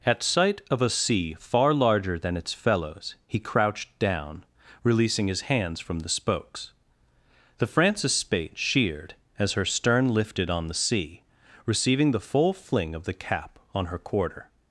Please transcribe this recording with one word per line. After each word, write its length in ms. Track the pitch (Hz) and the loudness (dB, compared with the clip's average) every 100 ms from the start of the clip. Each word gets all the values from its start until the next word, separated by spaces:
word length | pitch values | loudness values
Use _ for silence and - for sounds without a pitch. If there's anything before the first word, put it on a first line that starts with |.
At 180 | - 117 | 0 0
sight 380 | - 175 190 202 - | 0 2 2 0 -4
of 100 | 127 | 0
a 80 | 123 | 2
sea 460 | - - 107 82 80 | 0 0 0 0 -8
far 340 | - 120 139 | 0 2 4
larger 440 | 147 120 104 95 85 | 4 4 4 0 -2
than 180 | 90 | -2
its 180 | 87 - | -4 -6
fellows, 640 | - 120 98 78 80 - - _ | -2 2 2 -2 -10 -14 -16 _
he 120 | 113 | -6
crouched 580 | - 120 107 104 - _ | 0 2 2 -2 -14 _
down, 460 | 101 85 73 85 - _ - - | 0 0 -6 -14 -18 _ -20 -2
releasing 440 | 120 113 113 - 98 | 2 4 2 2 0
his 140 | 92 | -2
hands 380 | - 131 87 82 | -2 -2 -2 -6
from 200 | - 82 | -6 -6
the 100 | 82 | -4
spokes. 640 | - - 90 - - - _ _ _ _ _ _ _ _ _ | -4 -2 -2 -4 -16 -16 _ _ _ _ _ _ _ _ _
The 80 | 120 | 0
Francis 460 | - 185 208 139 | 4 2 2 -2
Spaight 440 | - - 95 80 - | -2 0 -2 -4 -6
sheered 580 | - 139 104 76 - - _ - | -2 0 0 -2 -12 -20 _ -4
as 160 | 101 | -2
her 120 | - | 0
stern 440 | 92 - 120 123 131 | -2 0 2 4 4
lifted 400 | 110 107 - 87 | 2 0 -4 -2
on 180 | 85 82 | -2 -4
the 60 | |
sea, 500 | 82 - 113 78 87 _ _ _ - | -4 -2 -2 -4 -12 _ _ _ -10
receiving 460 | - 107 131 131 151 | -4 0 0 4 2
the 80 | 113 | 2
full 340 | - 135 175 | 0 2 2
fling 420 | 190 - 120 80 | 0 -2 -2 -2
of 100 | 80 | -6
the 80 | 95 | -6
cap 460 | - - 90 - - _ | -8 -4 -4 -6 -20 _
on 140 | 98 87 | -4 -4
her 120 | 87 | -6
quarter. 520 | - 104 85 - - _ _ | -4 -2 -2 -6 -20 _ _